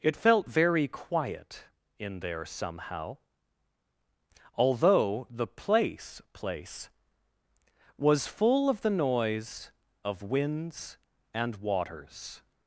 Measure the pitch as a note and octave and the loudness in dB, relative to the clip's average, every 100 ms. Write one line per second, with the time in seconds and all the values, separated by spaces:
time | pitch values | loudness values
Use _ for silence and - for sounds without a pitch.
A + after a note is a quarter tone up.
0 | D#3 - A3+ A3+ C3 C#3 F3 E3 C#3 - | 0 4 4 4 4 2 4 4 0 -4
1 | - E3+ B2+ D#2+ - - - _ _ _ | -4 -2 -2 -6 -12 -18 -20 _ _ _
2 | G#2 F#2+ F2+ E2 D#2+ - F#2 E2+ - E2+ | -8 -6 -6 -6 -8 -6 -6 -6 -10 -8
3 | D#2+ C#3 _ _ _ _ _ _ _ _ | -8 -10 _ _ _ _ _ _ _ _
4 | _ _ _ _ - - C3 A#2+ G#2+ F#3 | _ _ _ _ -14 2 2 6 6 6
5 | G#2 G#2+ - A#2 A2+ - - A3 C#3+ E2+ | 4 -2 -6 -6 -6 -6 2 2 2 -6
6 | - - - - G2 E2+ - - - _ | -16 -18 -20 -8 -6 -6 -10 -16 -16 _
7 | _ _ _ _ _ _ _ _ _ - | _ _ _ _ _ _ _ _ _ 0
8 | D3 D3 - - A3 C4+ C#4 A3+ A3 G3 | 4 4 0 2 4 4 2 0 0 2
9 | C#3 B2 A2+ A2 A2 - - _ _ _ | 2 2 0 -2 -6 -16 -18 _ _ _
10 | G2+ F#2+ G2+ C3+ C#3+ D3+ E3 - - - | -8 -6 -2 -2 0 -4 -6 -10 -18 -18
11 | _ _ _ A2+ A#2+ G#2+ G#2 F#2+ F2 D#2+ | _ _ _ -4 -4 -4 -2 -2 -2 -8
12 | C2+ - - - _ _ | -14 -16 -16 -18 _ _